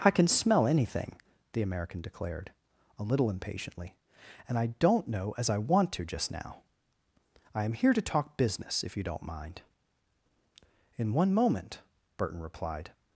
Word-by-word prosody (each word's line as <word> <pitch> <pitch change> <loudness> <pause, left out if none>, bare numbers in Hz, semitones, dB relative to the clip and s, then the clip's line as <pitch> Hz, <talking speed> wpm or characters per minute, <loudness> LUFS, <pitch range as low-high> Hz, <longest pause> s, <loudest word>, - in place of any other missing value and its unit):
"I 200 - +10
can 180 -3 +6
smell 220 +4 +6
anything," 145 -8 +1 0.4
the 115 - 0
American 90 -3 -4
declared, - - -8 0.5
a - - -7
little 130 +2 +2
impatiently, 95 -2 -8 0.5
"and 120 - -1
I 115 0 +1
don't 170 - +3
know 105 -2 -4
as 120 -1 0
I 105 -2 +1
want 180 - +4
to 90 - -4
just 85 - -3
now. - - -11 0.9
I 105 -1 -1
am 110 - -2
here 260 - +5
to 220 - +2
talk 150 -5 -1
business, 115 -9 0
if - - -9
you 100 - -3
don't 85 -4 -6
mind." 80 +3 -11 1.4
"In 110 -2 -1
one 185 +6 +4
moment," 230 +3 +1 0.4
Burton 85 0 -4
replied. 80 -1 -8
110 Hz, 160 wpm, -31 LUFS, -, 1.4 s, I